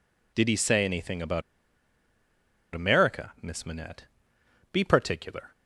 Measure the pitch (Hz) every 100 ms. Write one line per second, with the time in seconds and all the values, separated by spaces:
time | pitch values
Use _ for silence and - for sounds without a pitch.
0 | _ _ _ - 113 104 - 110 98 90
1 | 82 90 80 85 - _ _ _ _ _
2 | _ _ _ _ _ _ _ 82 90 143
3 | 170 - - - - - - 80 82 -
4 | - _ _ _ _ _ _ 185 196 143
5 | - 85 - - - _